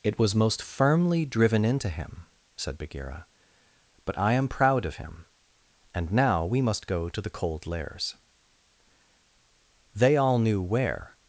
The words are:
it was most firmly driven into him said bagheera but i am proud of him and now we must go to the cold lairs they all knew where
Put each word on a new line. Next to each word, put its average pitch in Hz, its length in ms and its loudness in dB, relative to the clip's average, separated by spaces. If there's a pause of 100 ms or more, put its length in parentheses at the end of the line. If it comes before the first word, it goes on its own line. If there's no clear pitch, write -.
it 107 140 0
was 107 160 4
most 110 300 2
firmly 165 600 2
driven 113 380 4
into 120 260 0
him 80 360 -8 (300)
said 76 220 -8
bagheera 71 500 -10 (760)
but - 140 -6
i 104 160 2
am 131 140 0
proud 135 360 2
of 80 140 -6
him 80 300 -14 (680)
and 85 180 -4
now 104 340 2
we 123 160 0
must 110 260 -2
go 85 220 -2
to 101 120 -8
the - 80 -8
cold 80 380 -6
lairs - 480 -8 (1800)
they 127 220 4
all 131 240 4
knew 110 220 2
where 98 560 -2 (100)